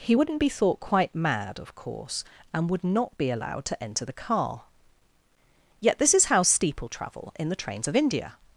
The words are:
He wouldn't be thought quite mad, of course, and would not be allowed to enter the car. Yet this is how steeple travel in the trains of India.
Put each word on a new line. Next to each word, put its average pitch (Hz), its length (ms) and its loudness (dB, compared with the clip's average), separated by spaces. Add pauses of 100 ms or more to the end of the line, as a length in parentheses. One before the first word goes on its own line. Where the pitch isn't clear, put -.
He 233 120 4
wouldn't 302 260 4
be 294 100 2
thought - 320 2
quite - 360 0
mad, 113 420 -2
of - 160 -14
course, - 500 -8 (300)
and 165 160 0
would 185 140 -2
not 214 340 0
be 131 140 0
allowed - 340 -6
to - 180 -6
enter 110 220 -6
the - 60 -10
car. 180 500 -4 (1160)
Yet - 180 4
this 294 160 4
is 381 120 6
how 196 180 4
steeple - 440 0
travel - 520 -12
in 156 100 -2
the 185 60 0
trains 104 320 -6
of 151 80 -2
India. 185 380 0 (220)